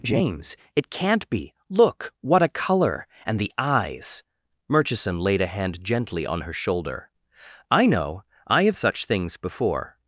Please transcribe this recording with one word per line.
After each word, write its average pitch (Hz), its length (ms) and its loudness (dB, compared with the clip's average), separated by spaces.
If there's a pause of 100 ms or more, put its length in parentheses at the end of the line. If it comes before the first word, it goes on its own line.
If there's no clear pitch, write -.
"James, 127 540 -2 (180)
it 147 140 0
can't 196 400 -2
be. 87 240 -6 (160)
Look, 196 520 2
what 170 200 4
a 165 80 2
color! 151 560 0 (180)
And 107 140 -2
the 101 180 -2
eyes," 117 680 -2 (440)
Murchison 123 520 0
laid 95 220 2
a 92 60 0
hand 90 360 -6
gently 101 420 -2
on 82 160 -2
her 82 120 -10
shoulder. 85 580 -4 (580)
"I 190 160 4
know; 92 380 0 (240)
I 151 160 4
have 208 140 2
such - 320 -2
things 92 300 -2
before." 90 600 -4 (100)